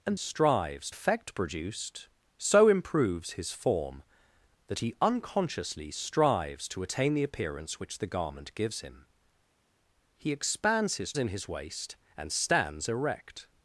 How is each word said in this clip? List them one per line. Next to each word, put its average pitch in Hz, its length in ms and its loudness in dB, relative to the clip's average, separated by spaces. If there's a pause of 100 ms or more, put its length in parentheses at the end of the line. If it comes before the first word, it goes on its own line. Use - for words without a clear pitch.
And 202 120 0
strives 113 760 0
effect - 440 -2
produced - 760 -6 (280)
so 214 320 8
improves 139 640 2
his - 180 -8
form 71 520 0 (640)
that 101 140 -4
he 117 200 -2
unconsciously 175 920 0
strives 92 800 0
to 92 140 -6
attain 139 320 0
the 147 80 2
appearance 82 560 -6
which - 200 -10
the 107 80 -2
garment 73 460 -4
gives 107 280 -2
him; 67 260 -16 (1080)
he 151 160 -2
expands 214 640 0
his - 200 -6
in 123 120 0
his 95 200 -6
waist, 78 480 -8 (220)
and 78 120 -6
stands 80 560 0
erect." 123 600 -4 (180)